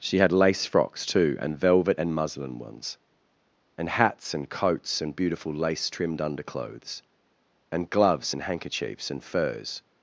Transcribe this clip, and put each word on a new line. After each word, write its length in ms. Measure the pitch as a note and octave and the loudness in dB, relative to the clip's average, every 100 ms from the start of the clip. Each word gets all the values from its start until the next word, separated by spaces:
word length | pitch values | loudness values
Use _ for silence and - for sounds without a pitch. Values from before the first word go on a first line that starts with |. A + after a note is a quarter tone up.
She 140 | - F#2+ | 2 4
had 140 | F#2 | 6
lace 340 | F#2 F#2+ F#2+ | 8 6 4
frocks, 400 | - F2 - - | 2 2 2 -2
too, 320 | - G2+ D#2+ C#2 | 0 2 2 2
and 160 | D#2 | -4
velvet 440 | D2 F#2 F2+ F2+ F#2+ | 2 6 6 4 2
and 160 | E2+ | 0
muslin 420 | D#2 D#2 D#2+ C2+ A#1+ | 0 -2 -4 -8 -8
ones, 400 | A1+ A1+ - - _ _ _ _ _ _ _ - | -12 -12 -14 -14 _ _ _ _ _ _ _ -8
and 100 | E2 | -4
hats 460 | - A2+ - - | 2 2 2 -8
and 160 | D#2 C#2 | -6 -6
coats 500 | - F#2+ E2+ - - | 0 0 0 -2 -4
and 160 | D2+ | -4
beautiful 380 | C#2+ F2+ D#2+ D#2+ | -2 -2 -2 -4
lace 380 | D2+ D#2+ D#2 - | -2 -2 -2 -6
trimmed 280 | - E2+ D#2 | -4 -4 -2
underclothes, 840 | D#2 C#2 - C2 A1 A1 - - _ _ _ _ _ _ _ | -4 -4 -8 -8 -8 -12 -14 -16 _ _ _ _ _ _ _
and 160 | E2 F2 | -6 0
gloves 460 | G2+ G2+ D2+ - | 4 4 2 -2
and 120 | C#2 | -6
handkerchiefs 680 | D2 E2+ D2+ - A1+ G1+ - | -4 -6 -6 -6 -6 -8 -8
and 100 | C#2 | -8
furs. 600 | - F#2 D2+ A1+ G#1 - _ _ | -4 0 0 -2 -10 -12 _ _